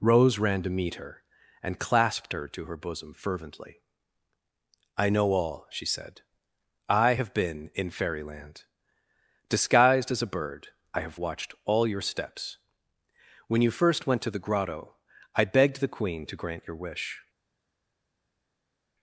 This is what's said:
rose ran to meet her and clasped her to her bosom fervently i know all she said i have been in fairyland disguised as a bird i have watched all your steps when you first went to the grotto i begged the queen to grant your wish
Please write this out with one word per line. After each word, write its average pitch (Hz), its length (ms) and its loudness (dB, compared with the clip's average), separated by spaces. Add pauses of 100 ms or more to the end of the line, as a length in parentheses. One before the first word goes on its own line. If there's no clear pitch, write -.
rose 117 380 6
ran 98 240 2
to 92 80 -2
meet 90 240 -2
her 71 260 -14 (400)
and 90 180 -6
clasped - 540 0
her 73 160 -6
to 80 180 -10
her 82 120 -8
bosom 80 360 -10
fervently - 680 -8 (1160)
i 101 120 2
know 104 240 4
all 80 360 -2
she - 140 -10
said - 380 -8 (680)
i 113 280 4
have 120 200 -2
been 80 400 -4
in 92 160 -2
fairyland 76 760 -6 (840)
disguised 127 600 4
as 123 100 -2
a 107 120 -4
bird 73 360 -6 (240)
i 85 80 -2
have 80 180 -10
watched 85 380 -6 (100)
all 113 220 2
your 98 160 -2
steps - 560 -8 (880)
when 117 160 2
you 117 80 6
first 170 360 2
went 127 160 2
to 110 100 -4
the 101 80 -4
grotto 90 560 -4 (400)
i 110 80 4
begged 131 360 4
the 135 160 -2
queen 82 300 -4
to 92 100 -12
grant 85 300 -8
your 82 100 -10
wish - 480 -8 (1800)